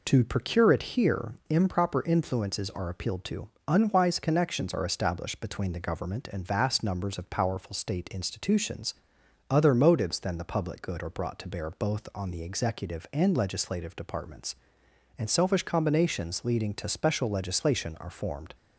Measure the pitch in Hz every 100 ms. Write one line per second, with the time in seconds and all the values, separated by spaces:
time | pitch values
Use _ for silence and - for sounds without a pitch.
0 | - 135 117 127 - 233 226 131 - -
1 | 196 - - - _ 156 185 180 175 135
2 | - 165 - 123 101 - 98 - 90 87
3 | 117 92 - 92 95 _ - 175 220 190
4 | 180 - - 160 175 - 92 82 87 -
5 | 95 87 - - - - 95 85 87 82
6 | 180 202 - 98 90 101 127 - 110 90
7 | 98 95 87 - 92 95 - - - 92
8 | - 92 - - - 208 - - - -
9 | _ _ _ _ _ 139 151 120 147 160
10 | 90 - 95 85 85 104 87 - - 85
11 | 85 - 87 - 92 90 78 - 104 104
12 | - - 95 87 85 98 117 - 90 82
13 | - 143 190 151 95 92 - 90 82 -
14 | 82 82 80 80 - - _ _ _ _
15 | _ - 113 - 185 185 - 170 160 151
16 | 170 - 85 - 120 120 107 104 131 -
17 | 151 - 117 101 92 - 156 120 85 78
18 | 85 - 98 71 80 - _